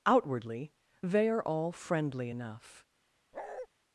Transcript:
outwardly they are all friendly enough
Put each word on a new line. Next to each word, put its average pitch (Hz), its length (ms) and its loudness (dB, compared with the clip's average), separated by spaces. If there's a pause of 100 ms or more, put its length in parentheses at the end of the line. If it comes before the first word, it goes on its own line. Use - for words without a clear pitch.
outwardly 131 680 2 (300)
they 208 240 4
are 226 160 2
all 160 300 0
friendly 135 580 -2
enough 120 580 -10 (1080)